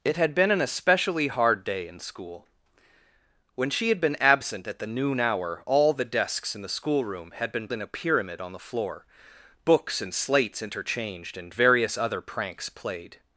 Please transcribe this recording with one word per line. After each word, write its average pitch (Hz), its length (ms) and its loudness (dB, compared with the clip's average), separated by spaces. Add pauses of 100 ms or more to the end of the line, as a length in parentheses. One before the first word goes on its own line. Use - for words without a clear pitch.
It 151 140 0
had 160 160 2
been 185 180 4
an 190 100 4
especially 170 640 2
hard 117 360 4
day 95 240 -4
in 87 120 -14
school. - 480 -12 (1080)
When 127 140 0
she 226 200 0
had 202 120 2
been 147 140 2
absent 131 520 2
at 104 120 -8
the 110 80 -6
noon 131 320 -2
hour 92 460 -2
all 147 280 4
the 131 120 -2
desks - 500 -2
in 104 80 -10
the 95 60 -10
schoolroom 101 600 -2
had 117 200 -6
been 110 200 -6
in 110 100 -6
a 101 60 -8
pyramid 101 520 -2
on 90 120 -8
the 92 80 -12
floor, 95 460 -6 (600)
books - 340 4
and 92 140 -8
slates 135 480 0
interchanged, 101 760 -8
and 87 160 -14
various 120 440 4
other 104 240 -2
pranks - 480 -8
played. 90 480 -10 (180)